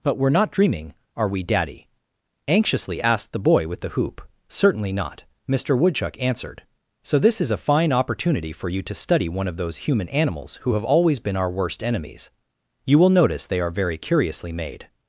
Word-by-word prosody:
"But 140 -3 0
we're 135 0 +2
not 210 +8 +3
dreaming; 80 - 0 0.2
are 110 -2 0
we, 95 -1 -4
Daddy?" 85 - -2 0.6
anxiously 205 +9 +2
asked - - +1
the - - -6
boy - - +4
with - - -8
the - - -5
hoop. - - -5 0.2
"Certainly 110 - +2
not," 100 - -6 0.2
Mister 135 +1 +1
Woodchuck 170 +5 0
answered; 130 -2 -3 0.4
"so 145 - +2
this 220 - +5
is - - 0
a - - 0
fine 150 +1 +2
opportunity 130 - -1
for 90 - -7
you 95 +2 -3
to 90 - -8
study - - +2
one 95 +3 -4
of 85 0 -8
those 85 -3 -4
human 115 - -1
animals 145 +2 -2
who 125 - 0
have 105 0 -1
always 160 0 +3
been 100 -2 -4
our 95 -1 -1
worst 95 +3 -4
enemies. 115 -11 -4 0.6
You 145 +3 +6
will 180 +3 +7
notice 180 -4 +3
they 90 - -2
are 85 -1 -2
very 90 -2 -3
curiously 85 0 0
made. 85 -2 -9
115 Hz, 195 wpm, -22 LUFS, 90-150 Hz, 0.6 s, will